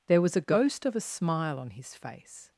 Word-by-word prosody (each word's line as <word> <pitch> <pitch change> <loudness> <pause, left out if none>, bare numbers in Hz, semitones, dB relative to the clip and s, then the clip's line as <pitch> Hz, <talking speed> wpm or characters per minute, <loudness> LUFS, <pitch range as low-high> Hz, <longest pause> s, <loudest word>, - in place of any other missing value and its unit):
There 175 -1 +6
was 180 +1 +1
a 190 - +3
ghost 255 +10 +1
of 265 -3 -1
a 225 - -1
smile 160 -7 -3
on 125 -2 -11
his 125 +5 -15
face. - - -16
175 Hz, 235 wpm, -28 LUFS, 145-205 Hz, -, There